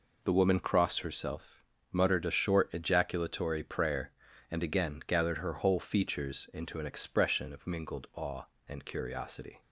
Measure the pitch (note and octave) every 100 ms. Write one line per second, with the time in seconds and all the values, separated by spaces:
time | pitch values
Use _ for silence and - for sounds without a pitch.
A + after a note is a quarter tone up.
0 | _ _ - F2+ F#2+ F#2 - F#2 E2+ -
1 | E2+ - C#2 D2 - - _ _ _ F2+
2 | F#2 F2+ E2+ - - G2 - F2 E2+ F2+
3 | F2+ F2 E2+ - E2+ D#2+ D2 - D#2+ C#2
4 | C2+ _ - - _ E2 E2 F#2 E2 C#2+
5 | - E2+ E2 D#2 F2 D#2+ G2 F#2 - G#2
6 | F#2 - C#2 C#2 - D#2 E2 E2 D2+ -
7 | - - F2+ - D2 C2+ - E2+ D#2+ C#2+
8 | - - D2+ C2+ - _ - C#2+ C#2 D#2
9 | B1+ C2 - - B1 - _